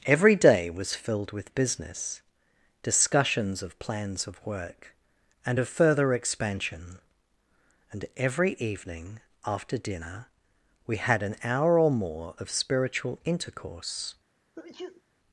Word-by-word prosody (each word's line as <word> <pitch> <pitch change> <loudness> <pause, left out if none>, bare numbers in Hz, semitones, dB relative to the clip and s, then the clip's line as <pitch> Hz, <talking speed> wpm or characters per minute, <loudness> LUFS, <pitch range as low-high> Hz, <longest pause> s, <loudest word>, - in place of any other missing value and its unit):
Every 200 +11 +8
day 85 - +7
was 95 +3 -4
filled 105 -3 -5
with 100 -2 -10
business, 130 -2 -3 0.6
discussions 95 -5 +3
of 95 -3 -12
plans 100 -3 -5
of 105 -3 -15
work, 100 -5 -10 0.5
and 125 +1 0
of 125 -2 +1
further 145 -1 +4
expansion 95 -6 -3 0.9
and - - -9
every 140 +9 +1
evening 100 -2 -8 0.3
after - - -4
dinner 95 +3 -9 0.6
we - - -2
had - - +2
an 105 +1 -4
hour 150 +8 +4
or 160 -2 +6
more 85 - -4
of - - -10
spiritual 130 -1 -1
intercourse. 170 +2 -6
110 Hz, 115 wpm, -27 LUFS, 95-130 Hz, 0.9 s, Every